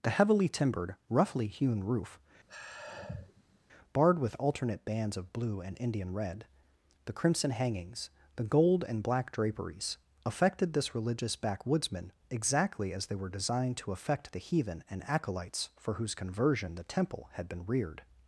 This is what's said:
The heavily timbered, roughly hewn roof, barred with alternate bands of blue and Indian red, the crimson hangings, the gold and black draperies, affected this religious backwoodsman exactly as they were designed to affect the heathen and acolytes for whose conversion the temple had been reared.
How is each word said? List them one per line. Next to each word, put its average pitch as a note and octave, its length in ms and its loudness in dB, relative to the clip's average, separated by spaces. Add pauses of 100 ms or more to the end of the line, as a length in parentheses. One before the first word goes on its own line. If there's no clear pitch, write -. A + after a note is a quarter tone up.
The - 60 4
heavily G3+ 400 6
timbered, G2+ 460 0 (140)
roughly B2+ 380 4
hewn A2+ 360 0
roof, G#2+ 360 -2 (1700)
barred E3+ 260 8
with B2 200 0
alternate C3 460 0
bands G#2+ 300 0
of F#2 180 -8
blue A2+ 280 -2
and F#2 180 -8
Indian G#2+ 340 -2
red, G2+ 320 -4 (600)
the A2 80 -6
crimson E3 380 2
hangings, G#2+ 580 -4 (260)
the B2 80 -4
gold E3+ 440 6
and A2 160 -2
black B2 280 0
draperies, G2 680 -2 (280)
affected F3+ 480 2
this D3 220 -2
religious A#2 400 -2
backwoodsman G2+ 760 -2 (200)
exactly A#2 640 0
as F#2+ 140 -6
they G2+ 80 -2
were F#2+ 140 -4
designed A#2+ 480 -2
to - 140 -6
affect - 420 -4
the F2+ 60 -6
heathen G#2 500 -2
and F#2+ 180 -6
acolytes - 720 -4
for - 180 -4
whose A2 200 -4
conversion G2 600 0
the E2+ 80 -8
temple - 500 -4
had F2 140 -6
been F2 180 -6
reared. G#2 380 -2 (240)